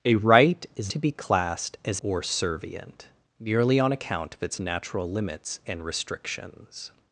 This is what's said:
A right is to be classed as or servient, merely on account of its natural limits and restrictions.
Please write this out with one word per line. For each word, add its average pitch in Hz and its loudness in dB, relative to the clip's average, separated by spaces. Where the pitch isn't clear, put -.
A 120 6
right 113 8
is 95 -6
to 156 -4
be 151 0
classed - -2
as 104 -4
or 95 -2
servient, - -6
merely 120 2
on 135 2
account 85 -6
of - -10
its 87 -6
natural 87 -4
limits 95 -6
and 85 -8
restrictions. - -10